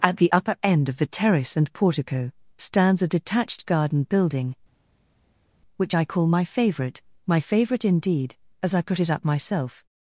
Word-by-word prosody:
At 180 +1 +4
the 175 -3 +4
upper 185 +4 +2
end 160 -9 +3
of 130 - -5
the 150 - 0
terrace 165 - +2
and 155 -2 +1
portico 140 -9 -1 0.3
stands 190 -1 +3
a - - +3
detached 190 +8 -1
garden 150 -5 0
building, 140 -9 -1 1.2
which 190 -2 -1
I 165 -2 +2
call 170 +1 0
my 175 +2 +2
favourite; 170 - -2 0.2
my 170 -4 +2
favourite 230 - 0
indeed, 170 - 0 0.3
as 185 0 0
I 175 - +1
put 185 -1 -3
it 175 -2 0
up 155 +1 -2
myself. 145 - -1
175 Hz, 165 wpm, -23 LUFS, 150-190 Hz, 1.2 s, At